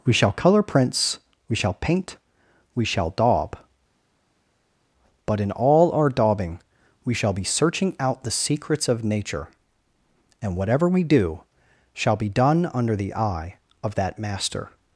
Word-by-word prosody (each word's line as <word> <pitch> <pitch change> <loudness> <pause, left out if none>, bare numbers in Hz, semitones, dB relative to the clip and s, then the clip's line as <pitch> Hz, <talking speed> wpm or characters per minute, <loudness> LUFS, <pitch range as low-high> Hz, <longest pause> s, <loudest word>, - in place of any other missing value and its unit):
We 120 - +3
shall 100 - +5
colour 185 - +5
prints, 135 -9 +2 0.3
we - - -2
shall - - 0
paint, 180 +4 -3 0.6
we 120 -2 -1
shall 105 - -1
daub; - - +1 1.7
but 105 -1 -1
in 105 0 -2
all 155 +8 +5
our 150 -1 +3
daubing 105 -9 0 0.5
we 125 - -1
shall 100 -2 0
be 95 -1 -5
searching 170 - +1
out 130 -1 -3
the 115 - -5
secrets 150 +3 0
of 115 -2 0
nature, 105 -1 -4 0.9
and 95 -3 -5
whatever 125 - +2
we 185 0 +2
do 130 - +2 0.5
shall 110 - +1
be 105 - -3
done 150 +10 +3
under 115 -3 -1
the 100 0 -6
eye 95 -5 -4 0.3
of 105 -1 -4
that 95 0 -3
master. 105 -2 -5
115 Hz, 150 wpm, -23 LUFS, 105-150 Hz, 1.7 s, shall